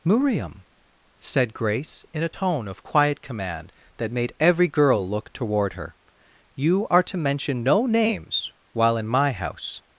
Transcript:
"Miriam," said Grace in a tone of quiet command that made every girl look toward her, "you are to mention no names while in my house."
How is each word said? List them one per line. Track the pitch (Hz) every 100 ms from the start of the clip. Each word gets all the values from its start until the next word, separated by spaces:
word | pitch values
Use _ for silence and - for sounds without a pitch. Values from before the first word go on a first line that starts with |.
"Miriam," | 156 226 285 185 85 - - _ _ _ _ _
said | - 139 120
Grace | - 110 110 156 - -
in | 147
a | 160
tone | - 190 151 104
of | 95
quiet | - 151 147 143
command | - 113 92 80 85 _ _ -
that | 113
made | 120 120 -
every | 165 170 175
girl | 151 143 113 92
look | 104 -
toward | - 110 104 101
her, | 87 80 - _ _ _ _ _
"you | - 147 190 214
are | 175
to | 180 180
mention | 147 143 - 127
no | 120 180 254
names | 226 226 190 80 104 - _ _
while | 113 113 117
in | 107
my | 123 143
house." | 101 92 - - - _